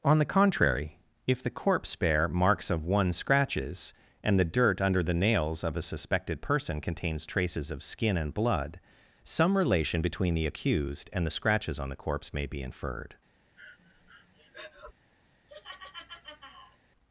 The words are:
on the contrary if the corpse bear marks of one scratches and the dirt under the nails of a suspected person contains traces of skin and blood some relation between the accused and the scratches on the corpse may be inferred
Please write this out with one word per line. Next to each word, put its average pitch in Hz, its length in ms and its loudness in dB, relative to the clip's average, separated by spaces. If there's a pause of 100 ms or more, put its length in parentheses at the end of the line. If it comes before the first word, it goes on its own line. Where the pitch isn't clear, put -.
on 151 140 6
the 151 80 4
contrary 80 720 2 (300)
if 127 160 0
the 120 80 -2
corpse - 440 0
bear 80 320 2
marks 92 440 2
of 82 120 0
one 92 300 2
scratches 92 800 0 (300)
and 101 160 4
the 92 60 6
dirt 101 360 2
under 92 220 4
the 85 100 0
nails 85 500 2
of 82 140 -2
a 80 60 -2
suspected - 580 -4
person 135 400 -2
contains 80 420 -4
traces 85 460 -2
of 71 140 -6
skin 107 340 0
and 76 160 -2
blood 85 460 -2 (440)
some 180 320 2
relation 95 460 2
between 85 320 0
the 80 140 0
accused 73 680 -2
and 90 120 0
the 78 60 0
scratches 107 480 0
on 69 100 -4
the 69 60 -6
corpse - 380 -4
may 71 140 -4
be 69 160 -6
inferred 62 520 -8 (4000)